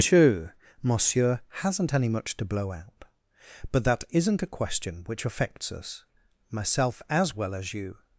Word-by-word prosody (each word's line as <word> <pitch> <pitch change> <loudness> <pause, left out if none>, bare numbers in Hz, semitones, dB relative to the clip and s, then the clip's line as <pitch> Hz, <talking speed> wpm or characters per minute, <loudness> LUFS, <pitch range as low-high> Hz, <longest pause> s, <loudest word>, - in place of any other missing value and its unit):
True, 130 - +6 0.3
Monsieur 125 +1 +4
hasn't 185 -5 -2
any 130 -4 +2
much 110 0 -3
to 115 - -5
blow 100 0 -4
out; 90 -1 -16 0.7
but 135 -3 +1
that 120 -2 +1
isn't 185 +4 +2
a - - -1
question 95 - -3
which 115 +2 -5
affects - - -2
us - - -7 0.4
myself 115 +4 +3
as 155 - +2
well 105 -3 -5
as 95 +1 -7
you. 100 -3 -9
115 Hz, 155 wpm, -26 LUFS, 100-145 Hz, 0.7 s, True